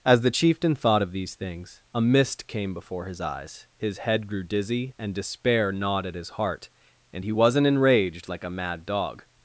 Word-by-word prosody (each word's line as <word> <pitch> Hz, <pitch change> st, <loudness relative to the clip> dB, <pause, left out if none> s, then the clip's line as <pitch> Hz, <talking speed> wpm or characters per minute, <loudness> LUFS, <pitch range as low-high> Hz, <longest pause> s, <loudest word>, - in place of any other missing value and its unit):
As 125 Hz, -2 st, +7 dB
the 125 Hz, +1 st, +3 dB
chieftain 165 Hz, +4 st, +3 dB
thought 110 Hz, -4 st, +4 dB
of 90 Hz, -3 st, -3 dB
these 95 Hz, -1 st, -6 dB
things, 90 Hz, 0 st, -11 dB
a 120 Hz, -, 0 dB
mist 130 Hz, +3 st, +3 dB
came 100 Hz, -4 st, -5 dB
before 90 Hz, 0 st, -9 dB
his 90 Hz, -2 st, -10 dB
eyes, -, -, -8 dB
his 105 Hz, -2 st, -4 dB
head 110 Hz, -2 st, -1 dB
grew 100 Hz, -2 st, -5 dB
dizzy 120 Hz, +7 st, -3 dB
and 105 Hz, -3 st, -6 dB
despair 100 Hz, +2 st, +1 dB
gnawed 100 Hz, 0 st, -1 dB
at 90 Hz, -1 st, -8 dB
his 85 Hz, -, -9 dB
heart, -, -, -4 dB, 0.4 s
and 90 Hz, +2 st, -9 dB
he 110 Hz, -, -3 dB
wasn't 120 Hz, +6 st, +5 dB
enraged 125 Hz, -, +4 dB
like 90 Hz, -2 st, -8 dB
a 90 Hz, -, -6 dB
mad 90 Hz, -2 st, -6 dB
dog. 100 Hz, +2 st, -4 dB
100 Hz, 195 wpm, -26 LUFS, 90-120 Hz, 0.4 s, As